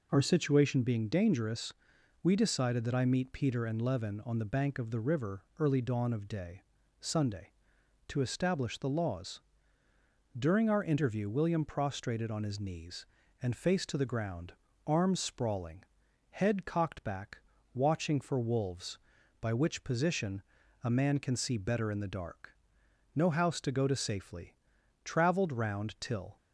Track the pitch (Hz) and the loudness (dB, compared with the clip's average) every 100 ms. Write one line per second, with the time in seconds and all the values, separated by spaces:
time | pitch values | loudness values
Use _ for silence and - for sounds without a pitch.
0 | _ 143 - 175 - 143 143 135 123 117 | _ 2 4 2 6 6 6 4 2 0
1 | 110 165 226 135 110 113 - - _ _ | 2 4 4 4 0 -4 -8 -12 _ _
2 | _ _ 165 196 220 - 127 120 117 127 | _ _ 2 4 2 2 0 2 0 2
3 | 127 127 127 - 139 120 113 110 123 131 | 4 2 0 0 0 0 -2 0 0 0
4 | 107 101 110 117 104 135 143 135 113 117 | -2 -6 -2 -2 0 0 0 -2 -4 -2
5 | 113 165 107 95 _ - 151 135 120 120 | 0 0 -2 -8 _ 0 2 2 0 0
6 | 120 113 101 104 87 92 _ _ _ _ | 0 -2 -6 -8 -10 -14 _ _ _ _
7 | - 165 135 92 92 _ _ _ _ _ | -2 2 2 -2 -14 _ _ _ _ _
8 | - 139 123 - 180 170 120 - 139 147 | -6 -2 -2 0 -2 0 -4 -4 -4 -2
9 | 165 90 85 - _ _ _ _ _ _ | -2 -4 -10 -16 _ _ _ _ _ _
10 | _ _ _ 123 139 202 220 208 170 147 | _ _ _ -2 2 4 4 2 2 2
11 | 139 107 101 123 165 165 151 - 139 - | 2 0 -2 0 2 2 0 -2 -2 -2
12 | - 113 113 107 107 101 98 85 85 - | -4 -4 -2 -4 -4 -4 -6 -8 -12 -14
13 | - _ _ _ 123 113 170 190 - 147 | -16 _ _ _ -4 0 0 0 -2 -2
14 | 127 120 101 87 87 - _ _ - 156 | -2 -2 -4 -8 -12 -16 _ _ 0 2
15 | 190 180 - - 117 101 82 87 - _ | 4 2 -2 -2 -2 0 -6 -14 -20 _
16 | _ _ _ - 196 202 - - 165 - | _ _ _ 0 2 2 -2 0 0 -2
17 | 110 95 101 - _ _ _ 123 143 160 | -8 -8 -10 -18 _ _ _ 0 2 2
18 | - 143 - 135 117 117 98 87 - - | 0 -2 0 -2 0 0 -2 -6 -12 -14
19 | _ _ _ _ 113 117 165 - - 120 | _ _ _ _ -2 0 0 -2 -4 0
20 | 160 165 107 95 - _ _ _ 120 123 | 0 0 -4 -6 -10 _ _ _ 0 2
21 | 139 143 - 123 - 117 95 117 110 104 | 2 0 0 -2 -2 -2 0 -2 0 -2
22 | 101 95 85 - - _ _ _ _ _ | -4 -6 -8 -12 -20 _ _ _ _ _
23 | _ 135 175 151 175 - - 131 135 135 | _ 0 2 4 0 0 -2 0 2 0
24 | - 101 - 87 - _ _ _ _ _ | -2 -4 -6 -14 -14 _ _ _ _ _
25 | - 160 170 180 185 120 110 101 107 - | -4 2 2 2 0 0 -2 -2 -4 -6
26 | - 110 92 - _ | -6 -6 -6 -18 _